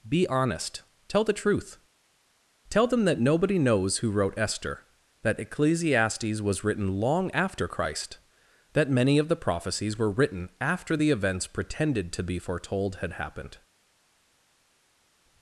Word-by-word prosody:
Be 165 +10 +3
honest, 130 -3 -1 0.3
tell 205 +2 +3
the 215 -1 +2
truth. 205 0 -1 0.9
Tell 215 +4 +5
them 245 -3 +2
that 165 -8 +3
nobody 165 +10 +3
knows 100 - +3
who 115 -2 -1
wrote 100 -1 0
Esther - - -3 0.4
that - - +1
Ecclesiastes 120 -9 +1
was 100 -1 -1
written 100 -2 -1
long 160 - +1
after 180 - 0
Christ - - -5 0.6
that 150 0 +3
many 135 +2 +5
of 155 - +1
the 170 - +2
prophecies 100 - -3
were 110 -2 +2
written 90 -2 0
after 170 -1 0
the 150 0 +3
events 95 -7 0
pretended 105 - -3
to 90 - -3
be 90 0 -4
foretold 95 +2 -4
had - - -6
happened. - - -10
120 Hz, 140 wpm, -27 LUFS, 100-160 Hz, 0.9 s, Tell